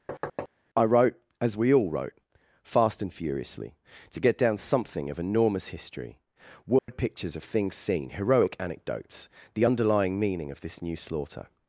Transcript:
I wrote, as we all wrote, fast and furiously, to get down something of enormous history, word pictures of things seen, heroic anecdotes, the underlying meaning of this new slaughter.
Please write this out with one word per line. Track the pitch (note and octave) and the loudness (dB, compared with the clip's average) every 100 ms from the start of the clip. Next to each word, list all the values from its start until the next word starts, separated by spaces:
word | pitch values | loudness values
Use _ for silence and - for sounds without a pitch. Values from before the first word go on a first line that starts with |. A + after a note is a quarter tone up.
| - - - - - _ _ | -14 -12 -10 -10 -12 _ _
I | - | 0
wrote, | A2+ A#2+ B2+ - _ _ | 4 6 4 0 _ _
as | A#2+ | -2
we | G#2 A#2+ | 0 4
all | C#3 F#2 | 4 2
wrote, | D2 C2 _ _ _ _ _ | -4 -6 _ _ _ _ _
fast | - B2 A2 - | 0 2 2 0
and | F#2+ | -8
furiously, | - D#2+ C#2 B1 - G#1+ _ _ - - | -4 -4 -4 -6 -8 -10 _ _ -20 -14
to | - | 0
get | B2 G#2+ | 2 4
down | A#2+ G#2 | 2 2
something | - C3+ G#2 E2 C#2+ | 2 2 0 -6 -6
of | D2 | -4
enormous | F2+ A2 A2+ F#2+ - | 0 2 2 2 -4
history, | E2 - - A#1+ - _ _ - - - | -6 -10 -10 -12 -16 _ _ -20 -20 2
word | B2+ - - | 2 2 -4
pictures | B2+ - F2+ D#2+ | -4 -4 -6 -6
of | |
things | - A2+ G2 | -2 -2 0
seen, | - - F2+ C2 | 0 2 0 -4
heroic | F#2 G2 C3 F#2 - | -4 2 4 4 0
anecdotes, | F2+ C#2+ - A#1 - - - - - | -8 -8 -8 -8 -8 -12 -12 -18 -10
the | - | 0
underlying | A#2 A#2+ A2 G#2+ F#2+ G2 | 2 2 2 2 2 0
meaning | G#2 F2+ D2 | -2 -2 -6
of | C#2 | -10
this | E2 - | -10 -6
new | E2+ E2 | -6 -4
slaughter. | - D#2+ C#2+ - G1+ _ | -4 -4 -6 -10 -14 _